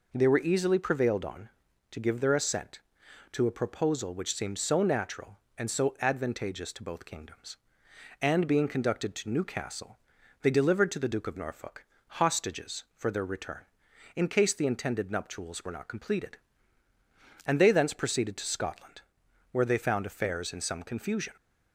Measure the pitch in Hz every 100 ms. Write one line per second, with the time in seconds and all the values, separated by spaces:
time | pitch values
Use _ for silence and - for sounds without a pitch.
0 | _ 123 131 139 165 185 185 185 - 147
1 | 120 104 85 69 107 _ _ _ _ -
2 | 113 117 135 143 - 92 - - _ _
3 | - - - - 120 - 120 - 156 147
4 | 98 90 92 - 101 101 - 156 196 127
5 | 95 - - - _ - 117 - 135 -
6 | 131 135 123 117 101 92 87 - 90 85
7 | - 82 78 - - - _ _ _ -
8 | - - 139 165 165 147 143 139 120 107
9 | 107 - 107 127 190 - 67 - - -
10 | _ _ _ _ 139 139 143 190 196 156
11 | 127 110 101 92 78 - - - _ _
12 | _ - 165 - 98 - - - - _
13 | 113 104 92 95 - 76 _ _ _ _
14 | - - 170 - 202 - 143 117 135 110
15 | 95 101 - - 85 85 92 82 - 107
16 | - 208 - - _ _ _ _ _ _
17 | _ _ - - - 143 196 185 147 -
18 | 139 - 107 104 - - 92 - - -
19 | _ _ _ _ _ 127 123 120 - 104
20 | 95 - 104 87 87 87 - 85 - 120
21 | - 214 - - _ _ _